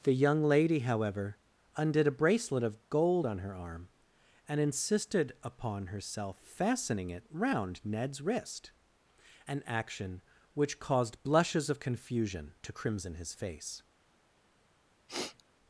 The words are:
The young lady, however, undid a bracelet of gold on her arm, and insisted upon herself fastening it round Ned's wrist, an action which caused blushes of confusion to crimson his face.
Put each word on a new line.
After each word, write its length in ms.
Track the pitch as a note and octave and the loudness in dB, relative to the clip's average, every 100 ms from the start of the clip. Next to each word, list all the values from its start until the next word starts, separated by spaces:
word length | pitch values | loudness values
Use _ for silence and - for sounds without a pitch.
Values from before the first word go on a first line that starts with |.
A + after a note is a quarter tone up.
The 100 | - | 4
young 300 | C3 C#3+ D#3 | 6 6 6
lady, 360 | D3+ D3 E3 D#3 | 6 6 6 2
however, 580 | B2 A2+ G#2+ G2+ G2+ - _ _ _ | 2 2 2 0 -4 -6 _ _ _
undid 320 | - D#3 D3+ D3 | 0 2 4 4
a 40 | |
bracelet 520 | B2+ D#3 A3+ - C3 | 4 4 4 2 0
of 260 | A#2 G#2 _ | 0 -4 _
gold 380 | D3 E3+ F3+ | 2 4 4
on 140 | C3+ G2 | 2 -2
her 140 | G2 | -6
arm, 360 | F#2+ F2 E2 F2 _ _ _ _ _ - | -8 -10 -10 -14 _ _ _ _ _ -4
and 140 | D3 | 0
insisted 720 | D3 C#3 - G#3+ - F#3+ C3+ - | 0 0 0 -2 2 0 0 -4
upon 440 | A#2+ - A#2 G2+ F#2+ | -12 -6 -6 -4 -6
herself 520 | G2+ - - G2+ - | -8 -8 -8 -8 -10
fastening 720 | - - F#3+ B3+ - G#2+ F2+ | -18 -2 0 0 -2 -2 -2
it 140 | F2 - | -8 -10
round 520 | D#3 B3+ D#3 F#2 F2+ | -4 0 0 -2 -6
Ned's 380 | G#2 G#2+ C3+ C#3 | -4 -2 -4 -4
wrist, 500 | D3+ B3 - - - _ _ _ _ _ - - - | -2 -4 -4 -14 -16 _ _ _ _ _ -20 -20 -8
an 140 | G#2 - | -6 -2
action 540 | A#2 A2 - F#2+ F#2 _ _ _ | -4 -4 -8 -8 -8 _ _ _
which 280 | C#3+ D3 - | -2 0 -2
caused 420 | - C3 A#2 - | 0 2 2 -4
blushes 460 | C3+ D#3 E3+ E3+ C#3+ | 2 2 4 -2 -2
of 100 | C#3 | -4
confusion 760 | - A#2+ - A#2+ G#2+ F#2 D2 - | -4 -6 -2 -2 -2 -4 -10 -14
to 120 | - | -14
crimson 420 | - B2 G#2 F2+ | -6 -4 -4 -6
his 200 | D#2+ E2+ | -8 -10
face. 500 | - G2+ D#2 - - _ _ _ _ _ _ _ _ _ _ _ _ _ - - - _ _ | -8 -8 -8 -12 -14 _ _ _ _ _ _ _ _ _ _ _ _ _ -8 -8 -12 _ _